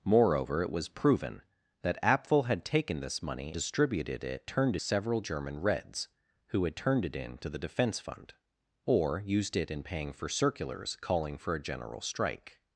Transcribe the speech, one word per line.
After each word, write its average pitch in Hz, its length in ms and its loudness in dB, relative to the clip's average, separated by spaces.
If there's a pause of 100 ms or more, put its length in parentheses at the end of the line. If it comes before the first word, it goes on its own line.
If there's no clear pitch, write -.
Moreover 85 600 6
it 87 80 -2
was 82 180 -4
proven 78 520 2 (400)
that 87 200 0
Apfel 135 440 4
had 110 200 0
taken 147 340 0
this - 220 -6
money 71 320 -6
distributed 80 680 0
it 65 240 -6
turned 131 320 2
several 110 420 0
German 73 400 -6
Reds, 82 480 0 (400)
who 95 160 0
had 80 120 -2
turned 131 280 2
it 71 120 -6
in 62 220 -8
to - 100 -8
the 73 100 -6
defense 107 400 0
fund, - 360 -12 (500)
or 87 400 2
used 101 320 0
it 80 140 0
in 73 120 -4
paying 73 300 -6
for - 160 -8
circulars - 680 -2
calling 76 400 -2
for 87 180 -4
a 76 80 -6
general 58 380 -8
strike. - 600 -6 (140)